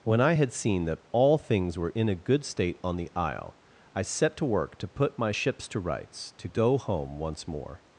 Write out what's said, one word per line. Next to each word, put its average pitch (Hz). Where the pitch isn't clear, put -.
When 113
I 147
had 147
seen 92
that 80
all 135
things 92
were 85
in 113
a 101
good 123
state -
on 90
the 87
isle, 64
I 98
set -
to 160
work 98
to 101
put -
my 110
ships -
to -
rights, 76
to -
go 120
home 73
once 78
more. 73